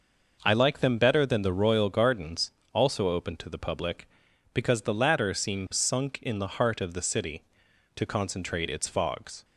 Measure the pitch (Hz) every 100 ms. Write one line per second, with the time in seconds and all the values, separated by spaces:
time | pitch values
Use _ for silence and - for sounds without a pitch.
0 | _ _ _ _ 101 110 131 - 135 117
1 | 120 151 135 117 98 90 107 110 104 110
2 | 120 117 80 85 - _ _ 98 135 -
3 | 95 87 - 71 - 80 - 80 85 -
4 | - _ _ _ _ - 120 117 - 107
5 | 135 156 104 87 - 98 95 - - 127
6 | 139 - 135 104 95 - 120 107 92 85
7 | - 117 87 76 _ _ _ _ _ -
8 | 110 107 98 98 87 87 82 78 - 104
9 | 98 - - - _